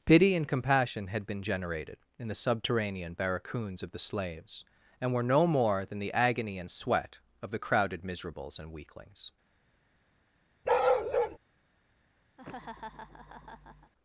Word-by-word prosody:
Pity 180 Hz, +4 st, +9 dB
and 160 Hz, -5 st, 0 dB
compassion 130 Hz, -6 st, +2 dB
had 100 Hz, +1 st, -5 dB
been 100 Hz, -2 st, -6 dB
generated 90 Hz, -6 st, -4 dB, 0.2 s
in 120 Hz, -, -9 dB
the 105 Hz, -, -5 dB
subterranean 105 Hz, -6 st, 0 dB
barracoons 95 Hz, +2 st, -4 dB
of 85 Hz, -, -9 dB
the 110 Hz, -, -7 dB
slaves 90 Hz, -6 st, -2 dB, 0.3 s
and 125 Hz, 0 st, -1 dB
were 120 Hz, -1 st, +1 dB
no 135 Hz, +7 st, +6 dB
more 115 Hz, -, +2 dB
than 105 Hz, +2 st, -9 dB
the 100 Hz, -1 st, -5 dB
agony 120 Hz, -5 st, +2 dB
and 90 Hz, -1 st, -9 dB
sweat -, -, -1 dB, 0.2 s
of -, -, -10 dB
the -, -, -4 dB
crowded -, -, +1 dB
miserables 90 Hz, -2 st, -6 dB
and 80 Hz, +1 st, -13 dB
weaklings. 80 Hz, +6 st, -13 dB
105 Hz, 120 wpm, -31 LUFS, 95-125 Hz, 0.3 s, Pity